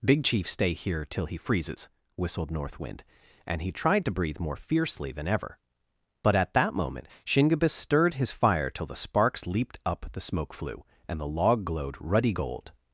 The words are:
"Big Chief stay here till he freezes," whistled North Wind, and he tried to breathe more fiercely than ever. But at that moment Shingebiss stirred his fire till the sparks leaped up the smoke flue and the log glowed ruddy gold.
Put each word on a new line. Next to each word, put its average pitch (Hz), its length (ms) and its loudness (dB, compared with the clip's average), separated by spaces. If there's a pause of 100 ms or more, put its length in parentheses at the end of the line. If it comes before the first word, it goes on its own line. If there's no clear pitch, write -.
"Big 143 200 4
Chief 98 260 0
stay 90 240 0
here 80 320 -4
till 82 220 -4
he 82 100 -6
freezes," - 500 -2 (280)
whistled 85 340 -2
North 76 300 -6
Wind, 62 240 -10 (420)
and 85 160 -4
he 90 100 -4
tried 180 340 2
to 107 60 2
breathe 82 280 -2
more 78 160 -2
fiercely 156 560 -2
than - 160 -6
ever. - 320 -2 (640)
But 104 120 4
at 92 180 2
that 156 200 2
moment 65 340 -4 (180)
Shingebiss 156 480 4
stirred 160 420 2
his 131 160 0
fire 82 380 2
till - 160 -6
the - 100 -10
sparks - 500 2
leaped 98 400 -2
up 85 280 -2
the - 80 -6
smoke - 320 -2
flue 62 300 -8 (240)
and 80 120 -4
the 73 80 -4
log 92 380 2
glowed 76 340 -4
ruddy 107 340 2
gold. 64 400 -6 (220)